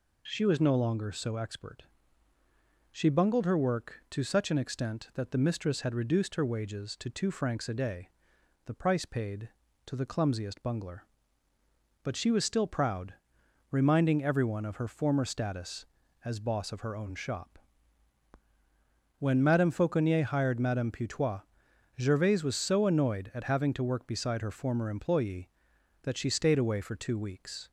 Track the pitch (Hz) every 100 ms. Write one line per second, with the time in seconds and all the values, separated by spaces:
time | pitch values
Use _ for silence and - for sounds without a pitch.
0 | _ _ - - 214 151 156 127 117 110
1 | 107 - 120 113 113 - 98 - - _
2 | _ _ _ _ _ _ _ _ _ -
3 | 160 143 196 240 175 180 131 117 - -
4 | _ - 127 196 - 151 123 - 117 113
5 | - - 123 131 147 165 160 135 127 117
6 | 113 185 190 - 131 113 104 104 101 -
7 | 120 - 196 - 131 113 - 113 127 90
8 | 90 _ _ _ _ _ - 117 185 185
9 | - 127 104 101 113 _ _ _ - 127
10 | 131 - 156 113 104 - 120 117 92 90
11 | _ _ _ _ _ _ _ _ _ _
12 | - 131 226 220 - 226 202 - 135 92
13 | 95 - _ _ _ _ _ 139 139 160
14 | 160 151 139 139 120 107 107 - 117 -
15 | 151 143 123 - 107 92 87 - - _
16 | _ _ 120 110 113 110 - 107 117 107
17 | 104 92 - 101 - - _ _ _ _
18 | _ _ _ - _ _ _ _ _ _
19 | _ _ 139 131 143 170 175 - 170 165
20 | 160 160 135 139 135 117 127 123 117 -
21 | 113 - 135 98 _ _ _ _ _ -
22 | 123 147 185 202 147 - - 190 208 160
23 | 135 101 98 123 - 135 143 131 123 127
24 | - 110 123 117 113 - 131 120 113 104
25 | - 170 107 92 90 _ _ _ _ _
26 | - 123 139 - 160 147 117 104 - 110
27 | - 110 104 92 - - -